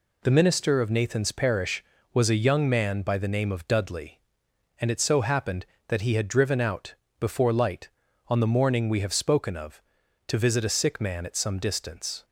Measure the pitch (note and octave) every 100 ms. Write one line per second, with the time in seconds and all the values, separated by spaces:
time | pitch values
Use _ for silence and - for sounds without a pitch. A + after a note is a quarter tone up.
0 | _ _ B2+ C#3 F3+ - - C3+ G#2+ A2+
1 | A#2 A2+ G#2 - C3+ G#2+ F2+ - _ _
2 | _ B2 A2 A2 B2 C#3+ C#3+ A#2+ G#2 G2+
3 | G2 G2+ G2+ G#2 G#2 F#2 - A2 G2 E2+
4 | D#2 _ _ _ _ _ _ _ A#2+ A2+
5 | - D3 A2+ C#3+ - F#2 - _ - A2
6 | A2+ A2 G2+ A#2+ C3+ C3 A#2 F#2+ - -
7 | _ _ A#2 - B2 A#2 A2+ F2 - _
8 | _ _ _ A#2+ A2+ A#2+ C3+ B2 A2+ G#2+
9 | G2 - - D3 - E2+ D#2 - _ _
10 | _ _ - A#2 A#2+ A#2 G#2+ - D3+ -
11 | G#2 F2 F2 - G#2+ F#2+ G2+ - - D#2+
12 | - - _